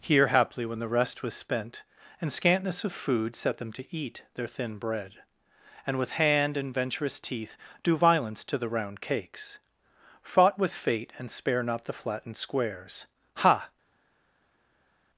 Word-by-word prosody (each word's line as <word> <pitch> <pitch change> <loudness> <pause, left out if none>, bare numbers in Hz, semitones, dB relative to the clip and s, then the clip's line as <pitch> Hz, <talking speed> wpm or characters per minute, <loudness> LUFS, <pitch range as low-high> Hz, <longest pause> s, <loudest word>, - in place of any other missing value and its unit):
Here 140 -4 +6
haply 125 -1 +3
when 115 0 -6
the 115 - -4
rest 120 +2 +1
was - - -2
spent, - - -3 0.4
and 160 -4 -1
scantness 185 +2 +4
of 205 - -2
food 115 -7 -1
set - - +1
them 115 -2 -7
to 130 - -8
eat 145 -7 -7
their 120 -1 -5
thin 115 -4 -7
bread, 110 -3 -5 0.7
and 135 -1 -1
with 130 - -2
hand 145 -2 +4
and 135 -2 -4
venturous 135 +2 -1
teeth 115 -6 -5 0.3
do 170 -2 +4
violence 160 -10 +4
to 140 - -1
the 120 -3 -4
round 105 -3 -4
cakes 420 -1 -5 0.6
fraught 190 +2 +5
with 190 -3 +2
fate 115 0 -2
and 125 -3 -5
spare 125 0 +1
not 115 -1 -3
the - - -5
flattened 110 +1 -7
squares: 105 -9 -2 0.3
Ha! - - +5
125 Hz, 160 wpm, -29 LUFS, 115-150 Hz, 0.7 s, Here